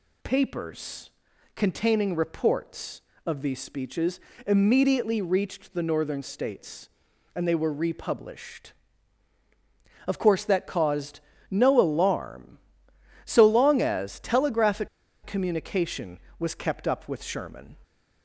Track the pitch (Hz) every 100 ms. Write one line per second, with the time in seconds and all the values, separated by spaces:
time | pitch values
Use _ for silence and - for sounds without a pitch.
0 | _ _ - 269 269 120 85 - - -
1 | - _ _ _ _ - 196 - 226 220
2 | 202 165 160 - 233 143 - - - -
3 | _ _ - 143 139 131 - 143 131 -
4 | 170 180 - - - 202 202 262 277 262
5 | 220 226 175 185 202 - - 175 165 156
6 | 151 139 135 - 123 98 - - - _
7 | _ _ _ 175 175 165 160 143 165 165
8 | - 151 - - - - - _ _ _
9 | _ _ _ _ _ _ _ _ _ -
10 | - 185 220 196 - 185 - 180 151 147
11 | 139 - _ _ _ 190 254 277 170 151
12 | 196 139 58 62 - - _ _ _ _
13 | _ - - - 214 220 285 277 135 98
14 | 101 - - 240 294 220 214 196 202 _
15 | _ _ - 196 180 165 - 196 170 -
16 | 98 87 - - 165 - 170 147 170 127
17 | - 135 - 127 87 80 69 147 _ _
18 | _ _